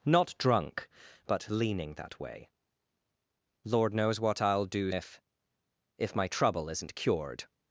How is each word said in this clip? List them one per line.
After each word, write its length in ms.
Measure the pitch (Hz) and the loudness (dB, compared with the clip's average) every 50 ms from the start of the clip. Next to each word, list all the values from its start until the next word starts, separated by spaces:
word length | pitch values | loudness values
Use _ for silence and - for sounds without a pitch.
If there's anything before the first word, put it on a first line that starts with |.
| _ | _
Not 280 | 147 160 175 175 - - _ | 6 4 4 4 2 -4 _
drunk, 500 | - 127 120 101 78 - - - - _ _ - - - - _ _ | 4 4 4 4 2 -2 -8 -10 -12 _ _ -20 -20 -20 -20 _ _
but 200 | - 101 90 - | -2 -2 -2 0
leaning 460 | - 107 110 117 110 101 92 80 76 76 | -4 -2 0 0 0 0 -2 -4 -6 -8
that 260 | 76 71 - - _ | -10 -12 -12 -10 _
way. 300 | 71 60 57 - - _ _ _ _ _ _ _ _ _ _ _ _ _ _ _ _ _ _ _ _ _ _ _ _ | -10 -10 -10 -14 -16 _ _ _ _ _ _ _ _ _ _ _ _ _ _ _ _ _ _ _ _ _ _ _ _
Lord 300 | 107 113 113 113 107 101 | 0 2 4 4 2 2
knows 260 | 110 107 110 110 107 | 2 0 0 0 0
what 220 | 113 107 104 - | 0 0 0 2
I'll 240 | 110 101 98 101 101 | 2 2 4 2 0
do 260 | 95 107 101 98 95 | 0 0 0 0 0
if 300 | 92 92 - - - - _ _ _ _ _ _ _ _ _ _ _ _ _ _ _ - | -2 -2 -6 -8 -20 -20 _ _ _ _ _ _ _ _ _ _ _ _ _ _ _ -6
if 180 | 110 98 - | -6 -2 -2
my 100 | 101 95 | -2 -2
trouble 420 | 90 - - 143 113 85 85 78 78 | -2 0 2 2 2 2 0 -6 -6
isn't 280 | 82 - 85 78 - | -8 -8 -10 -10 -12
cured." 480 | - - 131 98 80 73 69 60 - - _ _ _ _ _ | -4 0 0 0 0 -2 -8 -10 -12 -14 _ _ _ _ _